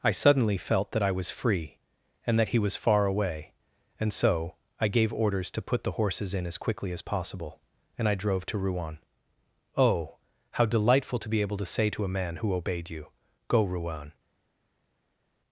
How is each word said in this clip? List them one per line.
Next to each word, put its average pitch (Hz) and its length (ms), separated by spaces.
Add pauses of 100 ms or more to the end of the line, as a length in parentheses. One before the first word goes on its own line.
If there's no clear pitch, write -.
I 117 80
suddenly 117 460
felt 101 340
that 107 120
I 98 80
was 92 180
free 90 480 (480)
and 113 140
that 110 100
he 117 100
was 104 160
far 104 300
away, 95 480 (460)
and 107 140
so 85 420 (240)
I 110 80
gave 110 260
orders 104 380
to - 100
put - 220
the 98 80
horses 98 420
in 90 140
as 85 100
quickly 104 340
as 87 100
possible, 87 580 (380)
and 110 120
I 104 60
drove 95 320
to - 100
Rouen. 90 420 (760)
Oh! 98 400 (380)
How 120 100
delightful 117 540
to - 100
be 107 120
able 101 160
to 98 80
say 107 260
to 104 120
a 95 60
man 92 280
who 104 160
obeyed 87 360
you: 80 180 (400)
"Go 113 160
Rouen!" 82 500 (1400)